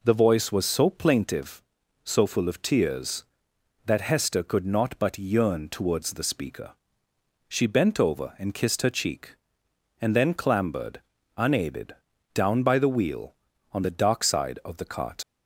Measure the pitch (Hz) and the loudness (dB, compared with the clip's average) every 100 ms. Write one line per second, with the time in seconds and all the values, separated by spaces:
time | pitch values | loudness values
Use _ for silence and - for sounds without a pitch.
0 | 117 113 113 113 - 101 - - 165 - | 4 6 6 4 2 -2 0 2 0 2
1 | 165 127 101 78 - - _ _ _ _ | 2 2 0 -4 -6 -18 _ _ _ _
2 | - - 101 - 87 - - 135 82 65 | -2 2 2 0 -2 -4 -2 0 0 -2
3 | 65 - _ _ _ _ _ _ - 107 | -8 -10 _ _ _ _ _ _ 0 0
4 | - 156 - 95 87 104 92 104 127 - | 2 -2 0 -2 0 -2 0 0 -2 -2
5 | 101 - 98 110 110 82 78 - 92 80 | -4 -2 0 2 2 -2 -8 -4 -2 -2
6 | - - - - 67 - - _ _ _ | -4 -6 -8 -6 -10 -12 -16 _ _ _
7 | _ _ _ _ _ - 117 127 196 208 | _ _ _ _ _ -2 2 4 4 2
8 | 92 71 65 - 95 - 120 - 127 - | 0 0 -8 -6 -8 -2 -2 0 -2 -2
9 | 87 69 - - _ _ _ _ _ _ | -6 -6 -16 -20 _ _ _ _ _ _
10 | 113 110 143 170 139 107 92 71 55 - | 2 4 2 0 0 0 0 -6 -8 -12
11 | _ _ _ - 120 139 80 65 53 - | _ _ _ -4 0 0 -2 -8 -14 -18
12 | _ _ _ - 98 117 127 131 139 127 | _ _ _ 0 2 2 4 4 2 2
13 | 85 62 52 _ _ _ _ 101 92 90 | 0 -4 -12 _ _ _ _ -4 -4 2
14 | 104 113 - 78 65 64 - 85 92 - | 2 2 0 0 -2 -8 -12 -12 -10 -6
15 | 62 50 - _ | -8 -8 -16 _